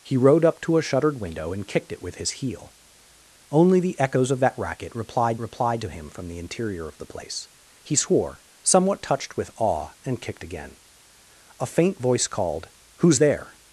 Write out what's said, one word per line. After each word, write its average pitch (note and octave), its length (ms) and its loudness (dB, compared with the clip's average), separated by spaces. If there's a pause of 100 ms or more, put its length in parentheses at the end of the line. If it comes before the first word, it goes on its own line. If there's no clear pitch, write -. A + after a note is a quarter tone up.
He C3+ 140 -2
rode C#3 280 6
up D#3+ 160 2
to E3 160 2
a D#3 40 4
shuttered C#3 380 0
window E2 340 -8
and G2 140 -8
kicked - 240 -4
it - 100 -12
with F2+ 140 -12
his - 160 -6
heel. - 420 -10 (760)
Only F3+ 280 6
the F3+ 200 -2
echoes C3 320 2
of C3 80 0
that B2+ 180 2
racket F2+ 380 -8
replied A#2 440 -2
replied A#2 420 -4
to G2+ 80 -8
him D#2 200 -12
from F2+ 180 -12
the E2+ 120 -10
interior E2+ 480 -8
of D2 100 -14
the - 80 -14
place. - 420 -12 (360)
He D3 120 -2
swore, G2 460 0 (200)
somewhat F#3+ 400 2
touched - 360 -4
with - 200 -6
awe, E2 340 0 (120)
and B2+ 180 -6
kicked - 220 -10
again. E2 340 -14 (800)
A C3 60 -2
faint F3+ 360 0
voice B2 260 0
called: E2+ 420 -4 (280)
"Who's E3 220 6
there?" C#3+ 380 2 (140)